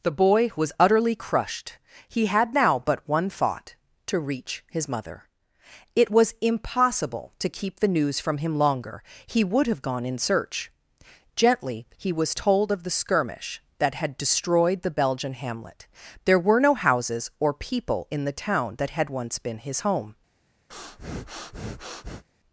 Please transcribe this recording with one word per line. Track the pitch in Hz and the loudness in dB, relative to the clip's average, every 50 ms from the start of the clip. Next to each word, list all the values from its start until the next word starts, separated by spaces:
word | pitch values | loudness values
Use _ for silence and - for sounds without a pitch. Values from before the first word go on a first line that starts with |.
| - | -2
The | 175 | -4
boy | 147 139 190 190 202 220 240 226 - | 2 4 4 6 6 4 4 0 0
was | 156 156 151 - - | -2 -2 -2 4 4
utterly | 175 196 214 220 233 233 226 | 6 6 6 4 4 0 -2
crushed. | - - - - 131 104 - - - - - - _ _ _ - - - _ | -4 -4 0 0 0 0 0 -8 -12 -12 -16 -20 _ _ _ -20 -20 -20 _
He | - 226 220 | -2 -2 0
had | 196 202 208 240 226 233 | 2 4 2 2 2 2
now | 285 254 180 143 123 | 4 4 4 2 2
but | - - 139 - _ | 0 0 -2 -2 _
one | - 147 160 180 196 | -2 0 0 0 -2
thought | - - 143 110 87 - _ - - _ _ _ _ _ _ | -2 0 -2 0 -2 -4 _ -20 -20 _ _ _ _ _ _
to | - - 175 | -4 -4 -2
reach | 147 135 143 127 - - - - _ _ | -2 -2 -4 -6 -6 -10 -12 -12 _ _
his | - 165 147 - | -6 -6 -4 -2
mother. | 127 110 - 80 87 - _ _ _ _ _ _ _ _ _ - - - - _ _ | -4 -6 -6 -8 -14 -14 _ _ _ _ _ _ _ _ _ -20 -20 -20 -20 _ _
It | 233 240 - | 2 4 6
was | 208 226 226 220 - _ | 6 4 4 4 0 _
impossible | - 226 233 226 - - - 247 247 254 240 - - 123 117 110 - - _ | -2 -2 -2 -2 -4 -4 0 2 2 2 2 -2 -4 -4 -6 -10 -10 -12 _
to | _ - 180 | _ -6 -6
keep | - - - 190 _ - | -4 -4 -8 -8 _ 0
the | - | 0
news | 196 180 160 147 143 135 - | 2 4 2 2 2 0 -2
from | - 165 147 143 | -2 -2 -2 -2
him | 151 165 156 | -2 -2 0
longer. | 147 147 147 135 127 117 110 - - _ - - - - | 4 4 2 2 0 -4 -10 -12 -14 _ -18 -20 -20 -20
He | - - 226 214 | -2 0 0 0
would | 175 190 262 294 | 2 2 2 2
have | 240 220 - - | 2 -2 -2 -2
gone | 135 127 123 120 | -4 -4 -2 -2
in | 127 127 | -4 -4
search. | 120 - - 196 160 - _ - - - - _ _ _ _ _ _ - - - _ _ _ _ | -4 -2 0 0 0 0 _ -8 -10 -10 -10 _ _ _ _ _ _ -20 -20 -20 _ _ _ _
Gently | - 226 240 254 - - 131 117 110 120 _ - | 2 4 4 4 2 -2 -8 -8 -8 -10 _ -20
he | _ - 190 | _ -4 -4
was | 170 160 160 - - | 0 0 -2 -2 -2
told | - - 208 196 196 214 196 | -2 2 2 4 4 2 0
of | 202 180 | -2 -4
the | 170 180 | -4 -4
skirmish | - - - - 190 165 135 110 - - - - - - _ _ _ | -4 -4 0 0 0 0 0 -2 -6 -10 -12 -12 -12 -14 _ _ _
that | _ 147 139 127 | _ -2 -2 0
had | - 160 147 131 | -2 -6 -6 -4
destroyed | - 143 - - - - 180 175 170 170 175 190 180 | -2 -2 0 0 0 0 2 4 4 4 4 0 -2
the | - 180 | -4 -4
Belgian | 147 151 139 131 131 127 - 135 131 | 0 2 0 0 0 -2 -4 -8 -8
hamlet. | 120 135 123 117 113 113 - - _ - _ _ - - - - - _ | -6 -8 -8 -8 -8 -10 -16 -20 _ -20 _ _ -20 -20 -20 -20 -4 _
There | - 185 185 | 4 4 4
were | 170 202 214 247 | 6 4 4 6
no | 269 285 285 | 6 4 4
houses | 220 - 151 127 123 120 - 117 117 - - _ _ | 4 4 4 4 4 2 -4 -4 -6 -6 -10 _ _
or | 151 147 143 | 0 0 0
people | _ - - 254 240 - - 120 92 85 _ | _ -6 -4 -4 -4 -2 -2 -2 -2 -2 _
in | 156 147 139 | -6 -4 -4
the | 143 139 | -4 -6
town | - - 208 202 156 123 107 104 | -6 -4 -2 -2 -2 -2 -4 -4
that | - 139 139 | -4 -6 -4
had | - 165 151 143 | -2 -4 -4 -2
once | 135 127 120 117 - | -2 -6 -6 -6 -6
been | - _ 120 113 107 | -6 _ -8 -8 -8
his | - 143 131 - | -8 -6 -6 -2
home. | - 208 190 143 107 107 107 _ _ _ _ _ _ _ _ _ _ _ - - - - - - - - - - - - - - - - - - - - - - - - - - - - - - _ _ _ _ _ _ | 0 0 0 0 -4 -6 -14 _ _ _ _ _ _ _ _ _ _ _ -18 -18 -16 -18 -18 -16 -12 -10 -10 -10 -10 -12 -16 -16 -16 -14 -12 -10 -10 -10 -10 -10 -14 -16 -16 -14 -12 -14 -14 -14 _ _ _ _ _ _